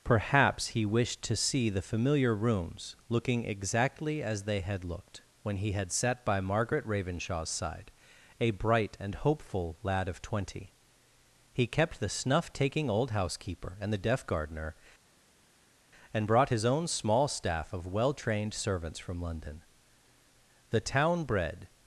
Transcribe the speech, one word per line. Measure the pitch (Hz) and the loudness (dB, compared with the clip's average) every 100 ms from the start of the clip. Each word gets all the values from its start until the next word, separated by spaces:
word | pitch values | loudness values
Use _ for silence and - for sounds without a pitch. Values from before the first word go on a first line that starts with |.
Perhaps | - 113 - 139 113 - - | 4 4 6 6 6 4 -2
he | 117 | 0
wished | 107 113 117 - | 2 2 2 -4
to | - 110 | -4 -2
see | - 139 113 | 0 2 2
the | 98 | 0
familiar | - 110 127 147 127 | -2 0 2 4 4
rooms | 107 117 104 85 - - - - | 2 2 2 -2 -8 -14 -16 -2
looking | 117 - 120 | 0 2 -2
exactly | 110 101 98 113 131 - 151 151 | -2 -4 -2 0 0 -2 -4 -4
as | 110 107 | -2 -4
'they | 101 104 | -2 -2
had | 87 98 | -2 -4
looked | 87 85 - - _ _ | -4 -8 -10 -20 _ _
when | 107 98 | -4 -2
he | 107 | -2
had | 98 92 | -2 -2
sat | - 123 127 | 0 0 0
by | - 98 | 0 0
Margaret | 95 104 117 151 117 | 2 0 2 0 0
Ravenshaw's | 101 90 87 - 85 80 | -2 -2 -6 -4 -4 -4
side, | - 82 85 - - - - - - | -4 -6 -8 -16 -20 -20 -20 -20 -2
a | 117 | 0
bright | 98 110 117 101 - | 2 4 4 2 -4
and | 98 104 | -6 0
hopeful | 143 151 - 98 85 78 | 0 0 -2 -2 -2 -4
lad | 98 95 90 | -2 0 -2
of | 85 | -6
twenty. | - 107 95 - 95 _ _ _ _ _ _ _ _ | -4 -4 -4 -10 -14 _ _ _ _ _ _ _ _
He | - 120 | 0 2
kept | - 165 - | 2 0 0
the | 101 | -4
snuff | - 127 147 - | -2 2 2 2
taking | - 139 156 147 | -2 0 0 2
old | 101 123 | 2 2
housekeeper | 107 90 - - 87 - 95 | 0 -2 -4 -8 -8 -8 -6
and | 101 | -4
the | 104 | -2
deaf | 107 131 - | 0 0 0
gardener, | 87 76 80 78 - - - _ _ _ _ _ _ _ _ _ - - | -2 -2 -6 -8 -10 -20 -20 _ _ _ _ _ _ _ _ _ -20 -4
and | 110 107 | -2 4
brought | 117 139 | 4 4
his | 117 | 2
own | 113 143 170 | 2 2 0
small | - 110 113 143 | -2 2 4 2
staff | - 101 82 80 | 0 -2 -2 -4
of | 92 90 | -8 -4
well | 98 127 | 0 0
trained | 147 - 104 107 | 0 -2 -2 -2
servants | - - 92 82 - | -4 -2 -2 -4 -10
from | - 87 | -8 -6
London. | 85 80 76 78 - _ _ _ _ _ _ _ _ _ _ | -6 -6 -10 -14 -18 _ _ _ _ _ _ _ _ _ _
The | 113 | -2
town | - 135 156 175 | 2 2 2 0
bred | 156 104 80 90 - _ | 0 0 0 -6 -16 _